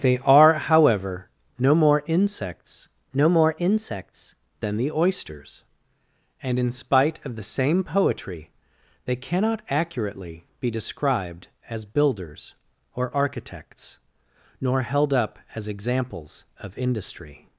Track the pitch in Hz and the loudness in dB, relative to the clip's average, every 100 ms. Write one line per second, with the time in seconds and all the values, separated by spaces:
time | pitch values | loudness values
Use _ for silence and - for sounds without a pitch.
0 | 131 123 135 143 156 156 - 160 147 104 | 2 2 6 8 8 6 4 6 6 4
1 | 98 90 - _ _ - 131 160 156 147 | -2 -8 -10 _ _ 0 2 4 4 2
2 | - 165 196 - 95 - - - - _ | 2 2 2 -2 -8 -8 -14 -16 -18 _
3 | _ 135 156 175 160 - 175 214 - 98 | _ 2 4 4 4 2 0 0 -2 -10
4 | - - - _ _ _ 104 104 135 147 | -10 -20 -20 _ _ _ -4 -2 -2 2
5 | 180 185 - 76 - - _ _ _ _ | 0 0 -10 -12 -16 -20 _ _ _ _
6 | _ _ _ _ 131 127 123 120 - 135 | _ _ _ _ -4 0 0 -2 2 2
7 | 147 160 131 110 101 - 135 180 185 180 | 2 -2 -10 -8 -6 -2 2 0 0 0
8 | 165 - - 85 80 _ _ _ _ _ | 2 0 -6 -10 -12 _ _ _ _ _
9 | - 127 - 180 220 220 - 143 165 - | -6 -6 -2 0 0 -2 -4 -4 -2 -4
10 | 104 101 87 80 _ _ 123 110 - - | -4 -6 -12 -12 _ _ -4 -4 -8 -4
11 | 143 117 90 85 - _ - 113 101 147 | -2 0 -4 -10 -18 _ -10 -10 -4 0
12 | 147 101 82 73 - _ _ _ _ - | 2 0 -8 -12 -18 _ _ _ _ -6
13 | 123 143 139 - - 82 - - - - | -2 0 -2 -2 -10 -14 -14 -18 -18 -18
14 | _ _ _ _ _ _ 127 131 113 143 | _ _ _ _ _ _ -2 0 0 0
15 | 147 135 110 - _ - 107 101 107 127 | 2 2 0 -6 _ -8 -8 -6 -2 -2
16 | 127 95 78 - _ _ 98 - 127 120 | -2 -8 -12 -18 _ _ -14 -4 -2 -2
17 | - - 78 71 _ | -6 -12 -16 -18 _